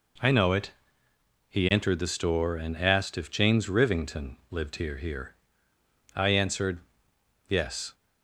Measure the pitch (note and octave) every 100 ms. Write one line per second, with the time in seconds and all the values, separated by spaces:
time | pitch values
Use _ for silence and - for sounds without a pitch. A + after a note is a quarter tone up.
0 | _ - B2 B2+ F#2 F#2+ - _ _ _
1 | _ _ _ _ _ G2+ F#2 G2+ G2+ F2
2 | F2 - F2 E2 E2+ E2 D#2+ D#2+ F#2 G2
3 | - - E2 - G#2+ A2+ G2+ G2 C3 E2+
4 | D2+ E2 C#2 - _ F2 C#2+ - D#2+ C#2
5 | E2 C#2 C2 _ _ _ _ _ _ _
6 | _ - G2 G2 F#2+ - F#2+ F2 _ _
7 | _ _ _ _ _ F#2 C#2 - - _
8 | _ _